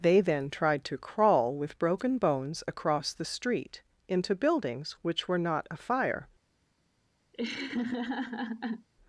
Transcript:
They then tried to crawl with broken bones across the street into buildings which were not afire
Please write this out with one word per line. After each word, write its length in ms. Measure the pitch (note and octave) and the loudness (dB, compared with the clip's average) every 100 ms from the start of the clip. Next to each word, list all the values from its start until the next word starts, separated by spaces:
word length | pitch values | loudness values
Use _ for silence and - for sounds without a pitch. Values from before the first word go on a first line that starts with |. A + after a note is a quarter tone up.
They 160 | F3 F#3+ | 8 6
then 300 | F#3 D3 C#3 | 6 0 -2
tried 340 | - D#3 D3 | 0 2 2
to 120 | - C#3+ | -2 -10
crawl 580 | - - G#3+ D#3 A#2+ | -6 4 6 6 4
with 220 | C#3+ D3 - | 0 -6 0
broken 400 | E3+ F#3 B3+ C4 | 0 2 0 2
bones 460 | F3+ C#3 C3+ E3 - | 2 2 -2 -6 -8
across 460 | - E3 D3 C#3 | -4 0 0 -2
the 120 | - | -6
street 600 | D#3+ - B3 G3 - - _ _ - | -8 -4 -2 -2 -4 -16 _ _ -2
into 260 | F3+ F3+ | -2 0
buildings 600 | F#3+ C#4+ E4 C#3 A#2+ D3+ - | 0 2 2 -2 -6 -8 -6
which 260 | E3+ E3+ - | -4 -4 -2
were 120 | F3+ | 0
not 280 | E3+ D#3 - | 0 -2 -4
afire 600 | E3 - B3+ F#3 - - _ _ _ _ _ _ _ _ _ _ - A#3 - C4+ A#3+ A#3+ B3 A#3 C4 A#3+ A#3 A#3+ A3+ A#3 A3+ _ _ | -12 -2 0 0 -2 -8 _ _ _ _ _ _ _ _ _ _ -8 -8 -6 -6 -4 -4 -4 -4 -4 -6 -6 -8 -6 -6 -8 _ _